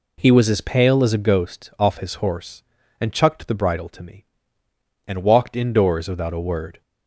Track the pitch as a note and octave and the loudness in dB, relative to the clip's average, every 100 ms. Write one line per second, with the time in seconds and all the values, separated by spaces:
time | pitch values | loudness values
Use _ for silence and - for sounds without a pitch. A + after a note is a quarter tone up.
0 | _ - C3 B2 A2 G#2+ - B2+ B2+ C3+ | _ 0 4 6 4 -2 -2 0 2 4
1 | B2 G#2+ G#2 G2 F2+ - - - G#2 - | 2 0 2 0 0 -10 -20 -2 -2 -2
2 | F#2 - G2+ F2 - - _ _ _ _ | -12 -6 -6 -6 -12 -20 _ _ _ _
3 | A2+ - D#3+ - - G#2+ G2 E2+ E2+ - | -8 0 0 0 -8 -4 -2 -4 -10 -16
4 | F2 G2+ _ _ _ _ _ _ _ _ | -20 -20 _ _ _ _ _ _ _ _
5 | - F#2+ G2 A#2 A#2+ A#2+ B2 A2 F#2+ E2 | -10 -4 4 4 2 -6 -2 2 2 0
6 | E2 F2 E2+ E2+ F2 E2 D#2+ - _ _ | -6 -6 -6 -6 -6 -6 -8 -16 _ _